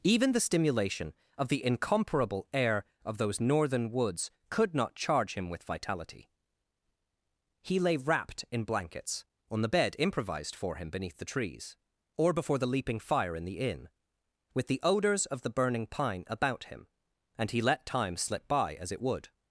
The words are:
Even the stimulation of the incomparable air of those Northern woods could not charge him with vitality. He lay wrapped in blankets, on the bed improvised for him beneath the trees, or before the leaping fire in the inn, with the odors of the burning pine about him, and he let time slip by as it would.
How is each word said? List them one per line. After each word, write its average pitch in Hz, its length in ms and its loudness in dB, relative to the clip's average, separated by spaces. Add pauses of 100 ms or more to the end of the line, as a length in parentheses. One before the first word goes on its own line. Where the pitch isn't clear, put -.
Even 240 280 6
the 240 80 2
stimulation 117 720 2 (240)
of 139 120 -2
the 139 140 0
incomparable 123 880 2
air 113 320 2 (200)
of 110 120 -6
those 104 220 0
Northern 127 520 2
woods 113 400 -2 (180)
could 214 240 2
not 127 220 0
charge 127 400 0
him 92 140 -4
with 85 140 -8
vitality. 82 680 -6 (1300)
He 185 180 0
lay 175 180 4
wrapped 135 540 0
in 117 120 -2
blankets, - 600 -4 (260)
on 110 100 0
the 113 80 2
bed 127 300 2
improvised 95 580 -2
for 87 200 -4
him 80 140 -8
beneath 92 280 -6
the - 80 -10
trees, 85 500 -6 (400)
or 170 160 4
before 151 260 0
the 127 80 0
leaping 123 340 -2
fire 98 360 0
in 82 80 -6
the 90 140 -6
inn, 90 320 -4 (640)
with 127 140 0
the 131 140 0
odors 196 440 4
of 131 160 -6
the - 80 -4
burning 123 360 0
pine 104 420 -2
about 120 380 -2
him, - 220 -16 (480)
and 110 140 -2
he 117 100 2
let 127 240 2
time 101 320 -2
slip - 300 -4
by 107 280 0
as 90 180 -8
it 98 100 -6
would. 113 280 -2 (220)